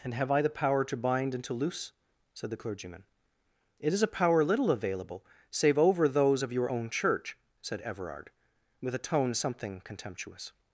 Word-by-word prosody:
"And 125 Hz, -, -6 dB
have 135 Hz, +2 st, -2 dB
I 140 Hz, +1 st, +5 dB
the 150 Hz, -, +2 dB
power 135 Hz, -2 st, +1 dB
to 140 Hz, -, -5 dB
bind 130 Hz, +2 st, 0 dB
and 125 Hz, -, -6 dB
to 130 Hz, -, -5 dB
loose?" 145 Hz, +8 st, -4 dB, 0.4 s
said -, -, -8 dB
the 115 Hz, -, -6 dB
clergyman. 95 Hz, -5 st, -9 dB, 0.8 s
"It 150 Hz, +3 st, 0 dB
is 200 Hz, -, +1 dB
a 220 Hz, -, +5 dB
power 170 Hz, -5 st, +4 dB
little 210 Hz, -, +3 dB
available, 95 Hz, -5 st, -4 dB, 0.2 s
save 150 Hz, -2 st, +4 dB
over 165 Hz, 0 st, +6 dB
those 140 Hz, -1 st, +3 dB
of 130 Hz, -3 st, -4 dB
your 125 Hz, 0 st, 0 dB
own 115 Hz, -3 st, -4 dB
Church," -, -, -1 dB, 0.2 s
said -, -, -6 dB
Everard, -, -, -9 dB, 0.5 s
with 130 Hz, 0 st, -4 dB
a -, -, -3 dB
tone 135 Hz, -6 st, 0 dB
something 115 Hz, -6 st, -3 dB
contemptuous. 100 Hz, -2 st, -11 dB
130 Hz, 185 wpm, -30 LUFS, 115-150 Hz, 0.8 s, over